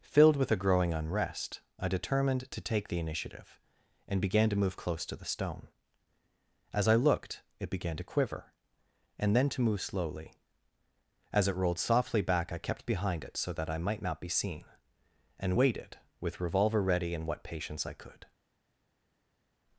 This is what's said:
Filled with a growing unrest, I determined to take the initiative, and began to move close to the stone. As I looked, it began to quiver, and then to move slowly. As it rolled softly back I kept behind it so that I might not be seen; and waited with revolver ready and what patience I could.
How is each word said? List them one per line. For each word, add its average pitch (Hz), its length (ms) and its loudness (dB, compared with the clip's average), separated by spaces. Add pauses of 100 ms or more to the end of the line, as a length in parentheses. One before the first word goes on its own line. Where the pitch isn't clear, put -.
Filled 151 340 6
with 139 160 0
a 107 60 4
growing 92 360 4
unrest, 80 680 -4 (180)
I 98 80 -2
determined 131 640 0
to 101 100 -8
take 110 260 -2
the 87 120 -2
initiative, - 600 -8 (480)
and 98 120 0
began 104 300 4
to 104 60 0
move 98 200 2
close - 300 -4
to - 100 -8
the 87 100 -14
stone. - 420 -6 (1040)
As 104 140 2
I 113 80 6
looked, - 480 0 (160)
it 95 100 -4
began 85 280 -4
to 90 60 -8
quiver, - 500 -2 (640)
and 104 180 2
then 135 140 2
to - 120 -4
move 107 200 0
slowly. 80 520 -6 (1000)
As 98 160 2
it 92 80 0
rolled 87 240 0
softly 117 420 2
back 87 300 0
I 85 60 -6
kept - 280 -4
behind 92 380 -2
it - 120 -14
so - 180 -6
that 78 160 -4
I 82 80 -2
might 92 240 -4
not 82 200 -4
be 85 80 -8
seen; 82 340 -4 (760)
and 95 200 2
waited 127 420 2 (240)
with 85 200 -4
revolver 98 420 2
ready 90 320 0
and 80 120 -4
what 80 160 -4
patience 78 420 -8
I 71 80 -8
could. - 340 -18 (1500)